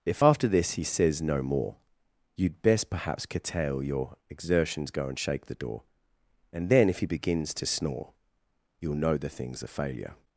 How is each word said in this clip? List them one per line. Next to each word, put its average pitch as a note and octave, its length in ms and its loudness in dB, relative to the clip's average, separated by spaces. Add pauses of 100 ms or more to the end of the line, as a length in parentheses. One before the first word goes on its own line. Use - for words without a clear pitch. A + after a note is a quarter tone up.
"If F2+ 180 2
after C#3+ 260 6
this F#2 260 4
he F2 100 -4
says D#2+ 380 2
no D2 220 0
more, C2 340 -2 (600)
You'd F2+ 260 -2
best A2 260 4
perhaps - 380 -6
curtail C#2 560 -4
your C2+ 340 -4 (120)
Exertions D#2+ 640 0
go C#2 180 -4
and C2 100 -6
shake C#2+ 280 -4
the - 80 -10
door, A1+ 280 -8 (720)
And F2 160 -4
then, A#2 200 8
if F2+ 120 -2
he G2 40 2
begins E2 500 -2
to - 120 -6
snore, - 480 -4 (680)
You'll D2+ 140 -4
know D#2 240 0
the D2 120 -6
thing's B1 340 -10
a A#1+ 40 -14
failure. B1 460 -8 (240)